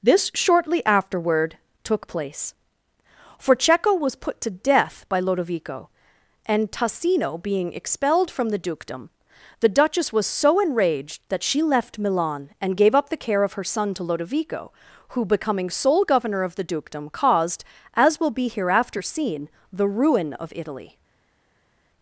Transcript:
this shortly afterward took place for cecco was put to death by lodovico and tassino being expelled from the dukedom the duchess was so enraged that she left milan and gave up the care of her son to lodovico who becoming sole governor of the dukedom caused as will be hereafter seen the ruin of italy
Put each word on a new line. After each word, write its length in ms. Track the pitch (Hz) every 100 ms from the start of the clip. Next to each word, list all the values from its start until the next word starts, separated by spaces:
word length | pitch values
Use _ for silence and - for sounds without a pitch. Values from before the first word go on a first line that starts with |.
this 280 | 202 370 -
shortly 500 | - - 349 330 330
afterward 720 | - 202 - 180 170 160 160 - _ _
took 240 | - 214 -
place 480 | 170 143 - - _ _ _ _ _ _ _ - -
for 180 | -
cecco 380 | 262 - 339 415
was 220 | 381 277
put 260 | - - -
to 80 | 226
death 560 | 185 269 269 160 - -
by 100 | 185
lodovico 680 | 185 180 170 170 - 131 - _ _ _ _ _
and 280 | - 214 214
tassino 680 | - 226 - 339 370 156 165
being 340 | 202 196 175
expelled 580 | - - - 277 330 339
from 180 | - 233
the 80 | 208
dukedom 540 | 180 156 - 131 113 _ _ _ - _
the 100 | 226
duchess 420 | 190 311 349 302
was 140 | 220
so 340 | 202 - 294 359
enraged 640 | 381 240 180 147 147 - _
that 140 | 185
she 180 | - 277
left 380 | 320 262 - -
milan 500 | 202 185 160 143 143 _
and 160 | 190
gave 200 | 185 208
up 160 | 269 277
the 120 | 320
care 200 | - 202
of 100 | 202
her 100 | -
son 300 | 180 220 208
to 100 | 190
lodovico 680 | 170 170 170 294 311 - 82 _ - - _
who 140 | 247
becoming 460 | 196 202 220 202 180
sole 340 | - 269 330
governor 380 | 392 262 233 196
of 140 | 185
the 80 | 185
dukedom 460 | 180 160 - 151 147
caused 540 | - 269 180 170 - - - -
as 260 | - 285 311
will 120 | 311
be 160 | 240 247
hereafter 560 | - 180 190 - 196
seen 460 | - - 277 151 147 _ _
the 160 | 185 202
ruin 460 | 202 302 233 156
of 180 | 131 156
italy 420 | - 151 131 82 _ _ _ _ _ _ _ _ _ _ _